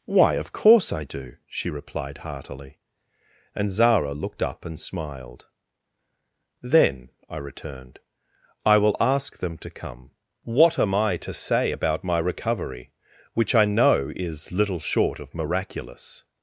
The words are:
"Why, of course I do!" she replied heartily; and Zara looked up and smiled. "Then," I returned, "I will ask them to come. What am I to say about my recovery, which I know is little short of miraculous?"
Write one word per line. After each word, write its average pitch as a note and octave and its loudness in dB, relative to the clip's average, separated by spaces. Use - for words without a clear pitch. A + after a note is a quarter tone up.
"Why, D#3 4
of D2 -4
course A3 4
I D#2 -2
do!" C2+ -8
she - -6
replied C#2+ -6
heartily; C#2 -10
and G#2 -2
Zara F#2+ 4
looked D#2 -6
up C#2 -4
and E2 -6
smiled. C#2 -8
"Then," F2+ 2
I E2 -6
returned, C#2 -10
"I G#2+ 6
will G#2 2
ask C3+ 0
them E2+ -4
to F2 -10
come. B1+ -10
What C#3 4
am G2 2
I G2+ 2
to - -8
say A#2+ 0
about D#2 -2
my F2 0
recovery, E2 -4
which A#2 0
I A2 6
know G#2 2
is E2+ -6
little F#2+ 2
short E2 0
of D2 -12
miraculous?" D#2 -6